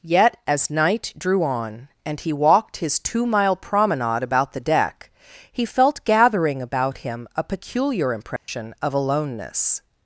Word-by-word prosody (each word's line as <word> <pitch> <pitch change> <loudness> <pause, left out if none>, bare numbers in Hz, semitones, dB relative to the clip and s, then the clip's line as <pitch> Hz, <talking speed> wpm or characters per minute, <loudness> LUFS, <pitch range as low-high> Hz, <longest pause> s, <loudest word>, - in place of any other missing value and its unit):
Yet, 180 +8 +4
as 145 0 +1
night 155 +9 +1
drew 185 -1 0
on, 120 -3 -4 0.2
and 150 -1 -5
he 160 - -3
walked 150 +9 +4
his 155 -4 0
two 235 +1 -2
mile 200 -4 +3
promenade 135 - 0
about 130 +1 0
the 135 - -6
deck, 155 +5 0 0.4
he 245 - -3
felt 260 +5 +2
gathering 215 - +4
about 130 +1 -3
him 120 -2 -8
a 160 - -1
peculiar 200 - -2
impression 115 0 -8
of 145 - -2
aloneness. 140 -3 -1
150 Hz, 150 wpm, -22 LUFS, 130-200 Hz, 0.4 s, Yet